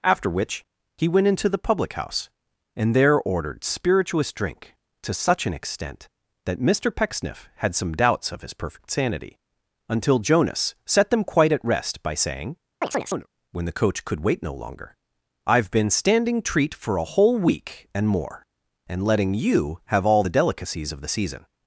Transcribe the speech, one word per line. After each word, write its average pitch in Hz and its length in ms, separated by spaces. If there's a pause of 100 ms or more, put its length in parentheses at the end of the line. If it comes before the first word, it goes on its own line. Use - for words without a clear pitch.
After 92 260
which, 90 340 (340)
he 160 100
went 190 200
into 196 220
the 185 100
public 180 340
house, - 360 (460)
and 113 200
there 139 240
ordered 76 440
spirituous 175 680
drink - 420 (300)
to 107 100
such - 340
an 92 60
extent, - 540 (380)
that 92 160
Mister 208 300
Pecksniff - 680
had 95 180
some 85 180
doubts 113 380
of 73 100
his - 120
perfect - 380
sanity, 104 460 (520)
until 117 300
Jonas 147 560 (100)
set - 240
them 226 140
quite 156 280
at 151 120
rest - 400
by 78 100
saying, 76 420 (960)
when 87 140
the 85 60
coach - 340
could 82 140
wait 92 240
no 76 100
longer: 62 440 (480)
'I've 117 240
been 107 220
standing 233 500
treat - 320
for 101 240
a 82 120
whole 226 280
week - 560
and 104 140
more, 92 360 (460)
and 90 140
letting 104 320
you 110 500
have 98 180
all 107 200
the 92 160
delicacies 85 560
of 71 80
the 73 100
season. 85 340 (220)